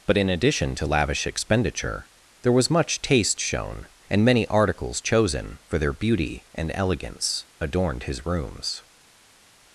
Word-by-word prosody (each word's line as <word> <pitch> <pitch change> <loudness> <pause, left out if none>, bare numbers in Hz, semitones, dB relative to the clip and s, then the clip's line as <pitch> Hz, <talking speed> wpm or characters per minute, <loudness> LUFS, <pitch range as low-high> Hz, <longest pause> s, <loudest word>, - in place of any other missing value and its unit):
But 105 - +3
in 100 -1 +3
addition 80 -7 +1
to 80 - -4
lavish 75 -1 +1
expenditure, - - -1 0.3
there 125 - +3
was 125 +1 +5
much 165 0 +2
taste 125 - +3
shown, - - -4 0.2
and 100 +3 +3
many 120 -3 +5
articles 105 - +1
chosen 110 -4 0
for - - -2
their 75 -3 -1
beauty 110 +1 -2
and 80 -1 -5
elegance 95 -2 -2
adorned 90 -9 -2
his - - -7
rooms. 85 -5 -4
95 Hz, 140 wpm, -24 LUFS, 80-110 Hz, 0.3 s, was